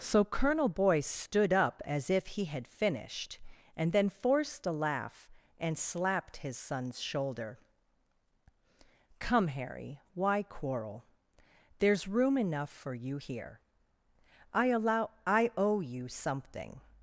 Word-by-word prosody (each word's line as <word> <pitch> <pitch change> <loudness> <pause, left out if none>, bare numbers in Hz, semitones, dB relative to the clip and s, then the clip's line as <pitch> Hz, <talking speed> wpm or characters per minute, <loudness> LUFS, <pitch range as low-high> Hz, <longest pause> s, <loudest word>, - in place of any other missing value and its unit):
"So." 210 -1 +5
Colonel 280 +7 +2
Boyce 175 - +3
stood 205 +4 +3
up 190 0 +3
as 145 -2 -2
if 190 0 +3
he 205 - -4
had 140 -7 -7
finished - - -3 0.4
and 160 +1 +1
then 200 +1 +5
forced 275 +9 +1
a 180 - +1
laugh 150 -8 -3 0.3
and 160 -1 -2
slapped 185 +1 0
his 135 -5 -7
son's 125 -3 -5
shoulder, 130 -6 -4 1.6
"Come, 230 -7 +3
Harry, 135 +1 -9 0.2
why 200 +3 +2
quarrel? 125 - -7 0.7
There's 200 -2 +4
room 250 +7 +3
enough 150 - -1
for 130 -2 -9
you 130 +4 -6
here. 130 -6 -10 0.9
I 230 +4 +4
allow 225 -2 +2 0.2
I 225 +4 +5
owe 205 +1 +3
you 125 -5 -7
something. 135 +2 -6
175 Hz, 125 wpm, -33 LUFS, 135-205 Hz, 1.6 s, So